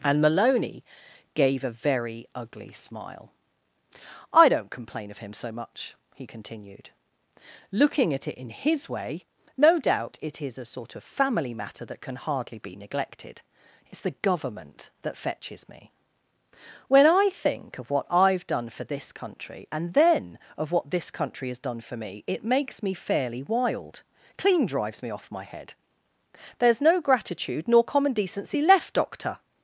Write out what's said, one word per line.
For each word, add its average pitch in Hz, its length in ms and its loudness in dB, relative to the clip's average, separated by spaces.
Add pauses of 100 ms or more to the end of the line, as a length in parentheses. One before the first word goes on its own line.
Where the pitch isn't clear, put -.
And 147 180 2
Maloney 165 600 2 (520)
gave 135 280 2
a 127 80 -4
very 117 640 -2
ugly 107 400 -12
smile. 98 580 -12 (1000)
"I 311 160 10
don't 113 220 0
complain 107 400 -10
of - 80 -14
him 104 140 -10
so - 180 -6
much," - 440 -10 (200)
he 135 100 -12
continued. 107 680 -14 (800)
"Looking 214 440 4
at - 120 -6
it - 120 -8
in 127 120 -10
his 294 380 -2
way, 117 360 -6 (340)
no 320 200 6
doubt 117 440 -2
it 147 180 -8
is 135 180 -6
a 123 80 -10
sort - 300 -12
of 104 80 -12
family 202 480 0
matter 110 340 -8
that 117 140 -12
can 127 160 -8
hardly 127 420 -4
be 98 180 -12
neglected. - 680 -8 (480)
It's - 100 -18
the 156 220 -4
government 117 680 -4 (120)
that - 160 -6
fetches - 500 -8
me. - 240 -20 (960)
When 269 180 8
I 381 260 6
think - 460 -4
of 127 120 -12
what 143 200 0
I've 185 360 4
done 120 240 -2
for - 140 -10
this - 280 -8
country, - 580 -12
and 170 240 -4
then 220 440 4 (180)
of 156 160 -4
what 160 180 0
this 175 200 -2
country 135 380 -4
has 123 120 -6
done 120 220 -6
for - 140 -10
me, 104 300 -8
it 185 180 -4
makes 254 380 -2
me 190 120 -2
fairly 131 480 -2
wild, 151 600 -4 (360)
clean 349 280 4
drives 113 360 -4
me 120 80 -8
off 104 220 -10
my 98 120 -10
head. 73 300 -14 (840)
There's 240 240 4
no 339 180 6
gratitude 190 680 -2
nor 233 160 8
common 277 300 2
decency 208 480 -2
left, 349 320 4
doctor!" - 440 -2 (260)